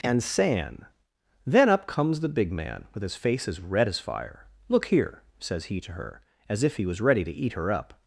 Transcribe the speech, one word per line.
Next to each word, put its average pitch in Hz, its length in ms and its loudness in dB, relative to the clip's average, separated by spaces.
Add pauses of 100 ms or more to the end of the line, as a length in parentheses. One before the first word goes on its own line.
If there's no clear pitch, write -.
And 120 200 2
san' 95 600 0 (600)
then 233 240 6
up 196 180 4
comes 151 320 0
the 160 100 -2
big 113 220 0
man 76 420 -6
with 104 100 -6
his 92 120 -6
face 120 340 -2
as 82 120 -8
red 95 280 2
as 95 140 -4
fire. - 480 -10 (200)
'Look' 240 180 2
here!' - 360 0 (160)
says - 280 -6
he 95 160 -4
to - 100 -14
her, 73 300 -12 (260)
as 107 140 0
if 143 140 0
he 98 100 -2
was 90 140 -4
ready 113 240 4
to 85 80 -6
eat 123 220 -4
her 87 160 -4
up. 78 240 -4 (120)